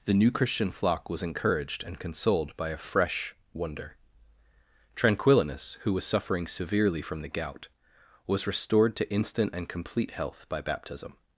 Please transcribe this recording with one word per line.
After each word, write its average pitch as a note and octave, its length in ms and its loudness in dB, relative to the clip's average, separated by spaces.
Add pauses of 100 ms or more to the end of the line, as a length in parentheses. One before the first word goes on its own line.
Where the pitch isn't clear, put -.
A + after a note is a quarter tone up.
The G#2 80 2
new G#2+ 180 6
Christian A2+ 400 -2
flock F2 380 -2
was E2+ 120 -4
encouraged E2 640 -2
and - 160 -10
consoled E2+ 560 0
by D#2+ 140 -4
a D#2 80 -6
fresh - 580 -2 (180)
wonder. D#2 440 -8 (960)
Tranquillinus, G#2 880 4
who G#2 100 0
was F2+ 120 2
suffering F#2 420 0
severely F#2+ 540 0
from D#2+ 180 -6
the D2+ 100 -8
gout, D2+ 380 -8 (580)
was F#2+ 220 0
restored A2 480 4
to - 160 -2
instant G2+ 420 0
and F2+ 140 -6
complete - 440 -4
health - 380 -8
by D#2 120 -4
baptism. - 540 -6 (220)